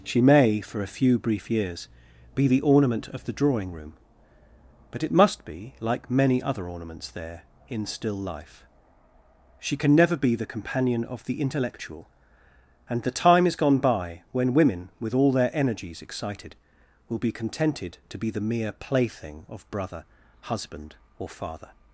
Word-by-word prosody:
She 120 +5 +1
may, 125 -6 +7
for 105 +2 -7
a 100 0 -7
few 125 +2 +3
brief 110 -4 -3
years, 100 -7 -2 0.5
be 135 +1 +3
the 130 +1 +4
ornament 140 -6 +4
of 130 - -12
the - - -4
drawing 120 -11 0
room; 80 -2 -14 1.0
but - - -6
it - - -3
must - - +5
be, 100 - -13
like 115 +3 -3
many 130 0 +3
other 105 -10 -4
ornaments 85 -2 -11
there, 85 -1 -11 0.3
in 105 -2 -5
still 105 -1 -5
life; 95 -6 -10 0.9
she 145 - -3
can 145 0 +4
never 170 +2 +6
be 130 -5 +1
the 115 -1 -6
companion 120 +3 -2
of 125 0 -11
the 125 +4 -4
intellectual; 135 -3 -5 0.8
and 120 0 -3
the 125 - -2
time 175 +5 +6
is 170 - 0
gone 140 -3 +5
by, 90 -11 -1
when 125 0 0
women, 95 - +3
with 115 0 -5
all 135 +1 +5
their 125 -1 +3
energies 110 - -3
excited, 100 -1 -9 0.5
will 115 - -4
be 120 - 0
contented 115 - -3
to - - -11
be 110 - -3
the 105 - -6
mere 110 0 -3
plaything 100 - -3
of - - -16
brother, - - -8 0.3
husband, 75 +4 -8 0.2
or - - -8
father. 80 0 -11
115 Hz, 165 wpm, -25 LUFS, 95-135 Hz, 1.0 s, may